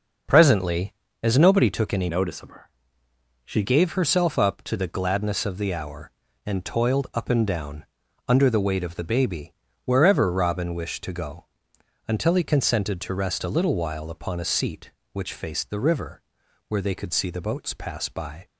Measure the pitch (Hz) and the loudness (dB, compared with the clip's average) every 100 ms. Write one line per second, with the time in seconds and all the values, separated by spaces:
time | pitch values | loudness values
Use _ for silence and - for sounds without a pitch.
0 | _ _ - 143 160 104 87 85 101 _ | _ _ 6 8 8 6 2 -2 -4 _
1 | _ _ 117 120 175 196 117 - 107 98 | _ _ 0 6 6 6 2 2 -2 0
2 | 90 87 92 - - - _ _ _ _ | 0 0 -2 -4 -18 -20 _ _ _ _
3 | _ _ _ _ - 110 98 131 175 185 | _ _ _ _ -4 -4 2 2 2 0
4 | 160 180 175 - 101 - - 101 92 - | 0 2 0 2 0 0 -6 -4 -2 -2
5 | 92 98 104 98 107 92 101 85 76 73 | 0 0 0 -2 -4 -2 -4 -4 -6 -10
6 | 76 _ _ _ - 98 - 117 120 135 | -14 _ _ _ -4 -4 -2 0 2 0
7 | 131 117 - 117 104 85 73 76 - _ | -2 -6 0 0 2 -2 -4 -10 -14 _
8 | _ _ - 127 135 110 98 95 87 - | _ _ 0 4 4 4 2 0 -2 -6
9 | 85 123 123 85 73 _ _ _ - 127 | -2 0 0 -4 -10 _ _ _ 0 4
10 | 165 180 98 90 87 87 87 85 82 - | 4 4 2 2 0 0 -4 -4 -6 -8
11 | - 87 76 78 _ _ _ _ _ _ | -8 -6 -8 -10 _ _ _ _ _ _
12 | - 110 165 185 165 147 - 110 101 90 | -4 0 2 2 2 0 2 0 -2 -4
13 | - 95 95 - 90 127 185 98 80 78 | -4 -4 -4 -4 -2 0 0 0 -2 -4
14 | 78 82 - 87 87 - 113 80 - _ | -8 -8 -6 -4 -4 -4 -4 -6 -16 _
15 | _ 98 92 - 82 78 - 104 135 151 | _ -8 -8 -8 -8 -8 -6 -2 0 0
16 | 78 - _ _ _ _ _ 104 98 95 | -4 -12 _ _ _ _ _ -2 -2 -4
17 | 92 - 90 87 107 135 - - 87 78 | -4 -4 -4 -4 -6 -6 -8 -8 -8 -8
18 | - - 78 76 - | -8 -8 -8 -10 -18